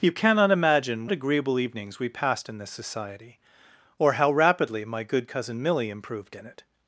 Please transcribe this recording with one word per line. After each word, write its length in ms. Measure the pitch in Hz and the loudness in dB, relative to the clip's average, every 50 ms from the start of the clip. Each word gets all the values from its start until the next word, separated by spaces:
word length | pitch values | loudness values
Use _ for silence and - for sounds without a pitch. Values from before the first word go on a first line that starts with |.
You 100 | - 175 | 2 2
cannot 380 | 170 - - 220 220 214 202 196 | 2 4 2 4 4 4 4 4
imagine 600 | 196 180 170 160 151 147 131 127 117 113 113 117 | 4 4 4 4 4 4 2 -2 -6 -6 -4 -4
agreeable 480 | 202 147 131 139 147 147 139 135 131 127 | -6 -4 -2 0 0 0 0 0 0 0
evenings 400 | 127 120 120 110 101 101 98 - | -2 -4 -6 -10 -12 -12 -8 -8
we 120 | 127 117 | -8 -8
passed 400 | - - 143 135 123 - - - | -6 -2 -2 -2 -2 -2 -6 -12
in 80 | 110 104 | -12 -12
this 120 | 101 98 | -12 -14
society, 680 | - - 117 - - 113 107 101 98 101 113 120 - _ _ _ _ _ _ _ _ _ _ _ _ _ | -12 -12 -12 -10 -10 -8 -10 -10 -12 -16 -18 -20 -20 _ _ _ _ _ _ _ _ _ _ _ _ _
or 140 | 156 143 | 4 4
how 180 | 123 120 147 147 | 4 4 2 4
rapidly 540 | 143 151 156 175 180 - 160 113 110 110 107 | 4 6 4 4 4 2 0 -2 -2 -8 -6
my 180 | 110 113 113 | -6 -8 -8
good 240 | 110 104 139 131 120 | -4 -2 -2 -2 -2
Cousin 360 | - - 131 117 123 117 117 | -2 -8 -8 -6 -6 -8 -4
Milly 260 | 131 165 175 143 117 107 | -2 -2 0 0 -2 -4
improved 480 | 101 104 101 - 120 104 98 _ - | -6 -10 -10 -10 -10 -10 -10 _ -18
in 80 | 98 107 | -18 -18
it. 180 | 120 - - _ _ _ _ _ | -18 -20 -20 _ _ _ _ _